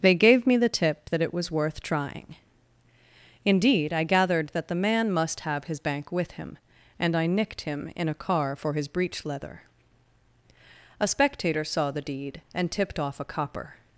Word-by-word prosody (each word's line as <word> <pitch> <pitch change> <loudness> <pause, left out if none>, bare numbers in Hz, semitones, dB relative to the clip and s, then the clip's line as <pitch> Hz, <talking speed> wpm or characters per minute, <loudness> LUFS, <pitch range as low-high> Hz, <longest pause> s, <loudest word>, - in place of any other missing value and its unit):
They 190 -1 +8
gave 235 +7 +8
me 250 -1 +7
the 240 0 +4
tip 155 -6 0
that 165 0 0
it 165 - 0
was 175 0 -3
worth 155 0 -2
trying. 145 -4 -5 1.1
Indeed, 195 - +4
I 160 -1 +1
gathered 180 -3 +3
that 165 -1 -4
the 175 - -2
man 220 +4 +2
must 160 -2 0
have 145 -2 -4
his 160 -4 -6
bank 145 -1 -4
with 175 -1 -3
him, - - -12 0.4
and 170 -1 +1
I 165 0 +1
nicked 200 +4 -1
him 150 +1 -6
in 175 -2 -2
a 155 - -2
car 155 -5 -1
for 150 +1 -4
his 150 -1 -2
breech 180 +3 -3
leather. 140 -2 -8 1.4
A 210 - +3
spectator 180 - +2
saw 150 -2 0
the 150 - -5
deed 140 +2 -8
and 175 -1 -1
tipped 195 -3 -2
off 140 -2 -4
a 140 - -6
copper. 150 -1 -7
165 Hz, 185 wpm, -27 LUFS, 150-185 Hz, 1.4 s, They